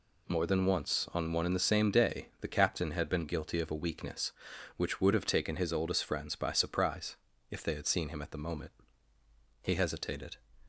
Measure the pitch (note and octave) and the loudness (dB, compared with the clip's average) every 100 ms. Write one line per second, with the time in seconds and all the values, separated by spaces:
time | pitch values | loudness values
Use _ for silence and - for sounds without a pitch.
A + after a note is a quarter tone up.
0 | _ _ - E2+ E2+ F#2+ F#2+ F2+ - - | _ _ -2 0 2 4 4 2 0 -4
1 | - F2+ D#2+ E2 F2 F2+ - G#2+ G#2+ A2+ | -2 -2 0 2 2 0 2 4 4 4
2 | G#2 - - _ - - G2 - E2 E2+ | 2 -2 -10 _ -4 2 2 2 -2 0
3 | D#2+ F2 D2+ E2 D#2 E2+ D#2 D#2 E2 D#2 | 0 0 0 -2 0 -2 -2 -2 -2 -4
4 | - - - - - - - - F2 - | -8 -6 -8 -8 -16 -14 -14 -2 -2 4
5 | G2 G#2+ - F2 D#2 D#2+ F2 D#2 D#2+ D#2+ | 4 4 2 0 0 -2 0 0 0 0
6 | - D2+ D2+ - C2+ - - - F2+ D#2+ | 0 -4 -4 -4 -2 0 -2 0 0 0
7 | - - _ _ _ G2+ - D2 - - | -10 -14 _ _ _ -6 -4 -2 -2 -2
8 | D#2 D2+ D2 D2+ D#2+ D#2+ D2+ _ - _ | -2 -4 -8 -6 -4 -4 -8 _ -20 _
9 | _ _ _ - _ _ - F2 F2 E2 | _ _ _ -20 _ _ -2 2 0 0
10 | - D2 - - _ - | -4 -6 -8 -14 _ -20